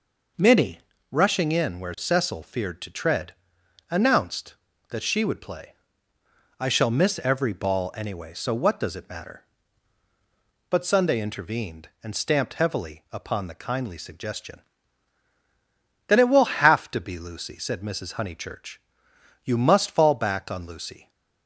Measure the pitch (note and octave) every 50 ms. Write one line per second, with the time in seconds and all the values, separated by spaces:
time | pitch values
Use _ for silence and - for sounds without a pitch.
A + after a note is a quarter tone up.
0 | _ _ _ _ _ _ _ - F3 A#3 B3 G3 B2 F#2 F2 - _ _ _ _
1 | _ _ - C#3+ F#3 G#3 - - E3+ D3+ D#3 E3+ E3 A#2 F2+ F2+ F#2 F2+ F2 -
2 | - - E3+ F3 E3+ - G#2+ E2 D#2+ _ - B2+ G#2+ F#2 E2+ - - - - -
3 | - E3 D3 F2+ E2+ - - _ _ _ _ _ _ _ _ - _ _ E3+ F#3
4 | A3 C4+ B3 C#3 F#2 E2 - - - - - _ _ _ _ _ _ _ A#2+ A2
5 | - - - G#3+ A3 F3+ A2 - - - F2+ D2+ - - _ _ _ _ _ _
6 | _ _ _ _ _ _ _ _ _ _ _ _ C3 C3 - - C#3 A#2 A#2 C3+
7 | F3 G3+ - - - C3 C3+ C3 C3+ A2+ F#2+ - G#2 G2 F#2+ F#2+ F2+ F2 - G#2+
8 | G#2+ G#2 G2 E2+ E2 D#2+ E2+ - - C3 A2+ A#2 D3 G3+ A3 - - F2+ D#2+ F#2
9 | - _ F2 E2 - - - - _ _ _ _ _ _ _ _ _ _ _ _
10 | _ _ _ _ _ _ _ _ _ _ _ _ _ _ - F3 F3 - G3+ F#3+
11 | F#3 E3 C3+ A2+ G#2+ G#2+ G#2 - F2 F2 A2 A#2+ A2 E2+ E2 D#2+ E2 - _ _
12 | - A2 G#2 - - - D3+ C#3+ B2 - - - E3 E3 - B2 F2 D#2 D2+ -
13 | _ _ - G2+ _ - A#2 G#2 G2 F2 D#2+ _ - - B2 C3 C3 G#2 E2+ D#2+
14 | - - E2 - - G#2+ G2+ - - - - - _ _ _ _ _ _ _ _
15 | _ _ _ _ _ _ _ _ _ _ _ _ _ _ _ _ _ _ _ _
16 | _ - G3+ A#3 B3+ B3 C4+ C#4 B3+ - - - C#3+ D#3 D#3 - - - - A#2
17 | E2+ G2+ F2+ E2+ E2+ F2 E2+ D#2+ - - - - - - A#2+ F2+ G2+ G#2+ G2 -
18 | - - - - A2 F#2 E2 - - - - - - - - _ _ _ _ _
19 | _ _ _ _ _ _ _ _ _ - B2 A#2 B2 C#3+ F#3 G3+ - - - -
20 | D#3 D3+ C#3+ A#2 A2+ G#2 G2 F#2+ - - G2+ F#2 F2 E2 E2+ D#2+ - - - -
21 | - _ _ _ _ _ _ _ _